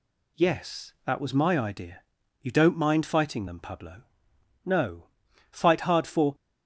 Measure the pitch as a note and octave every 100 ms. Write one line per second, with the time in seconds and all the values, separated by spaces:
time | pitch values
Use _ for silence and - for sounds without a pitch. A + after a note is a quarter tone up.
0 | _ _ _ - F3+ D3+ - - - _
1 | - C3 C#3 C3+ D#3+ E3 G#2+ F#2+ F2 F2+
2 | _ _ _ _ B2+ D3 E3 E3 D3+ D#3
3 | D3+ D#3+ D3+ B2+ F#2+ E2+ - F#2 F2 F#2+
4 | _ _ _ _ _ _ F3+ F#3 A2+ E2+
5 | _ _ _ _ _ - F3 D#3+ - E3+
6 | D3 - D3 C#3 _ _